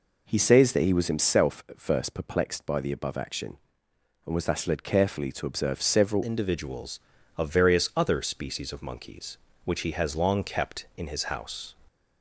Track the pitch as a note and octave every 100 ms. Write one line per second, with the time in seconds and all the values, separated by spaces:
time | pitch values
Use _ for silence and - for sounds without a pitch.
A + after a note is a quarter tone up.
0 | _ _ _ G#2+ - B2 B2+ - F2 F2+
1 | F2 D#2 - A2 D2+ - - - - C#2+
2 | - - - F2+ - - - D2 C#2 C#2+
3 | - C#2 - - G#1+ - _ _ _ _
4 | _ _ - E2+ - D#2 - D2+ - G2
5 | G2 - C#2 - C#2 - C#2 C2+ - A2
6 | G2+ G#2 A2+ A2+ F#2+ E2+ D2 B1+ - -
7 | _ _ _ - D#2+ F2 F2+ F2 - -
8 | E3 D2+ - - C#2+ - F2 C#2+ C2+ B1+
9 | - - - - _ _ - E2+ E2+ D#2+
10 | D#2 D#2 F2+ G2+ F#2 - D2 - - -
11 | D#2 C#2+ - B1+ - - - _ _ _
12 | _ _